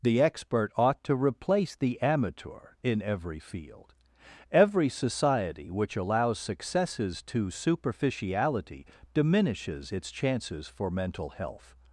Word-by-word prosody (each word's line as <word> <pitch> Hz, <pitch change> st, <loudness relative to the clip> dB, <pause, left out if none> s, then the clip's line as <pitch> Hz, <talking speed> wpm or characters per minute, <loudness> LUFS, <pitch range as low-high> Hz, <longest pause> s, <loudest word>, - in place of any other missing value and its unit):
The 120 Hz, +1 st, +5 dB
expert 115 Hz, -8 st, +2 dB
ought 125 Hz, +5 st, +4 dB
to 145 Hz, -, +2 dB
replace 145 Hz, -, +1 dB
the 125 Hz, -3 st, -1 dB
amateur 145 Hz, -5 st, -1 dB
in 115 Hz, -4 st, +1 dB
every 90 Hz, -6 st, -5 dB
field. 80 Hz, -3 st, -14 dB, 0.6 s
Every 195 Hz, -7 st, +7 dB
society 130 Hz, -, 0 dB
which 100 Hz, +3 st, -2 dB
allows 110 Hz, +4 st, +1 dB
successes 125 Hz, -, -2 dB
to 110 Hz, -7 st, -2 dB
superficiality 110 Hz, -, -1 dB, 0.3 s
diminishes 155 Hz, -, +1 dB
its 95 Hz, -, -6 dB
chances 125 Hz, -, -3 dB
for 100 Hz, -2 st, -5 dB
mental 90 Hz, 0 st, -4 dB
health. 65 Hz, 0 st, -10 dB
120 Hz, 115 wpm, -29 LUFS, 95-140 Hz, 0.6 s, Every